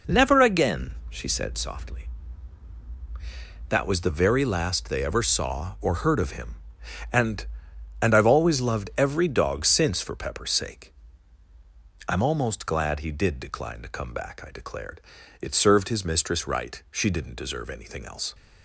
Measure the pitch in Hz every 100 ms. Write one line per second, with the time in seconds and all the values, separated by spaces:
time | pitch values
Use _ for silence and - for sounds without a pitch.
0 | 156 208 269 277 254 175 131 69 62 -
1 | - - 65 - 53 58 - - - -
2 | - - - - - - - - - -
3 | - - - - - - - 101 71 92
4 | 87 76 92 127 139 90 85 - - 67
5 | 71 80 - - 65 71 87 104 92 87
6 | 156 120 78 - 57 - - - - -
7 | - 123 113 104 - - - - - -
8 | 113 107 107 147 170 139 123 113 101 -
9 | 139 147 175 104 71 71 - - 151 -
10 | - - - - - - - - - -
11 | - - _ - - - - - - -
12 | - 90 131 156 120 - - 80 76 73
13 | 80 76 95 65 - - 58 55 57 -
14 | 62 58 - - - 50 - - - -
15 | - - - - - - 104 101 98 110
16 | 92 82 - 85 - 62 60 - - -
17 | 107 87 65 60 67 65 60 62 - -
18 | 50 - - - - -